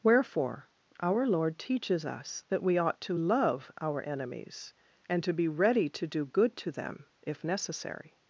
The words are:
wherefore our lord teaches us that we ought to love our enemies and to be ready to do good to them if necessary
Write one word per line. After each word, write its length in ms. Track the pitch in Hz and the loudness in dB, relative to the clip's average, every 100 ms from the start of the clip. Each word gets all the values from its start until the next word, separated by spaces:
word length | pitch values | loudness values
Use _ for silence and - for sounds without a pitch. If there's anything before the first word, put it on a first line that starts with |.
wherefore 640 | 220 240 262 165 127 123 - _ _ - | 6 6 4 -2 -2 -4 -14 _ _ -4
our 260 | 175 214 269 | 0 2 2
lord 320 | 170 160 160 | 2 2 -2
teaches 460 | - 254 - 175 | -4 -4 0 0
us 380 | 147 123 - - _ | 0 -8 -10 -12 _
that 140 | 190 | 0
we 140 | 185 175 | 2 4
ought 240 | 170 - | 2 0
to 160 | - | -2
love 560 | 175 165 247 196 131 - - | 0 2 4 2 0 -8 -6
our 240 | 156 143 - | -4 -4 -4
enemies 680 | 139 127 123 107 - - _ _ _ - | -6 -6 -8 -12 -16 -16 _ _ _ -2
and 140 | 175 | -2
to 100 | 170 | 0
be 140 | 165 165 | 0 0
ready 420 | 151 202 247 147 | 4 4 4 0
to 180 | - 165 | -2 -4
do 180 | 156 | -2
good 320 | 139 - 226 - | 0 2 2 0
to 140 | 170 | -8
them 340 | 131 127 - - _ | -6 -8 -10 -18 _
if 220 | - 147 | -10 -6
necessary 720 | 160 196 - 156 - - - _ | -4 -4 -4 -8 -8 -10 -14 _